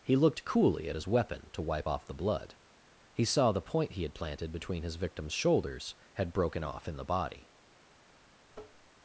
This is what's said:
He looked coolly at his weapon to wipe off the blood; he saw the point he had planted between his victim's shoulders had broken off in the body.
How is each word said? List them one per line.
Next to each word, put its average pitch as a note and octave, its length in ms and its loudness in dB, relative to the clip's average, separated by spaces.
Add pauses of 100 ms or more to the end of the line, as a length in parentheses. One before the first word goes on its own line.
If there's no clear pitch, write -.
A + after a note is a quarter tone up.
He B2+ 120 4
looked C#3+ 300 4
coolly E2+ 440 4
at D2+ 60 -2
his D#2 140 -4
weapon A#2+ 440 0
to F#2+ 100 -6
wipe D#2 280 -2
off C#2+ 180 -2
the - 80 -8
blood; F2 420 -2 (600)
he A#2+ 100 2
saw B2 260 4
the F#2 120 0
point - 300 -2
he F2+ 100 -4
had D2 100 -4
planted D#2 380 -6
between E2 320 -4
his E2 120 -4
victim's D#2+ 380 -6
shoulders D#2+ 640 0 (180)
had F2+ 200 -2
broken E2 300 0
off - 240 -6
in D#2+ 100 -8
the C2+ 80 -8
body. F2 440 -4 (1600)